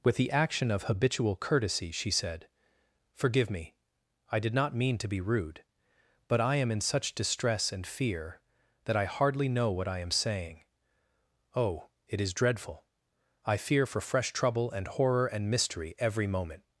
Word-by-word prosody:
With 120 -2 +5
the 130 -1 +1
action 140 -4 +2
of 100 -2 -1
habitual 115 -1 +1
courtesy 85 - 0
she - - -3
said: 80 -1 0 0.7
"Forgive 130 -4 +2
me! 80 -5 -8 0.6
I 110 - +2
did 115 +1 -1
not 135 +2 +1
mean 125 0 +1
to 105 - -4
be 100 -2 -3
rude. 95 -6 -2 0.6
But 120 -1 +3
I 125 +5 +3
am 130 -5 +2
in 105 -2 -2
such - - +1
distress 115 -6 +1
and 95 -2 -8
fear 90 - -4 0.5
that 110 -1 +1
I 100 - +2
hardly 140 +5 +1
know 120 -3 +2
what 95 +1 -3
I 95 -1 -3
am 85 0 -8
saying. 85 -6 0 0.9
Oh, - - -1 0.2
it 110 - -5
is 100 -3 -1
dreadful! 120 -1 0 0.6
I 105 -2 +2
fear 140 +5 +3
for 125 - -4
fresh 130 -5 0
trouble 120 -2 +1
and 95 -1 -6
horror 130 -2 +3
and 105 -2 -3
mystery 85 -9 0
every 110 -3 0
moment." 90 -5 -4
110 Hz, 170 wpm, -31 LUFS, 95-125 Hz, 0.9 s, With